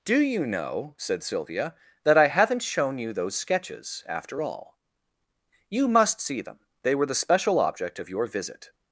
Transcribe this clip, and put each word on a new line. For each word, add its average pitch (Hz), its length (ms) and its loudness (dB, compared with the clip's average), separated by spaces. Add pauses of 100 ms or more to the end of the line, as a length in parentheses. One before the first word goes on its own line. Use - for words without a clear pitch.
"Do 247 160 2
you 254 260 2
know," 95 520 -4
said 90 260 -2
Sylvia, 92 520 -4 (280)
"that 151 140 6
I 151 100 8
haven't 220 360 2
shown 139 340 -2
you 113 160 -4
those 95 220 -2
sketches, - 720 -4
after 82 340 -6
all. - 380 -8 (880)
You 254 200 0
must 226 320 4
see 131 200 -6
them. - 200 -14 (220)
They 131 120 2
were 139 120 2
the 135 80 -4
special 180 440 2
object 87 400 -2
of 87 100 -10
your 98 180 -2
visit." - 440 -8 (220)